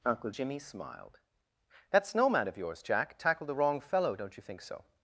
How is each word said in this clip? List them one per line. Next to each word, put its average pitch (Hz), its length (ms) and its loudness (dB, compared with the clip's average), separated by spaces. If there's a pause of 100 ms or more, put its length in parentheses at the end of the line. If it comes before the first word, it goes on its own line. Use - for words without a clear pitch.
Uncle 120 280 0
Jimmy 135 320 -6
smiled. 65 580 -14 (680)
"That 196 160 4
snowman 220 440 4
of 104 100 -8
yours, 82 240 -6
Jack, 110 360 0
tackled 160 320 0
the 139 60 -2
wrong 143 240 2
fellow, 156 380 0
don't 98 200 -8
you - 60 -16
think 92 180 -12
so?" - 240 -12 (180)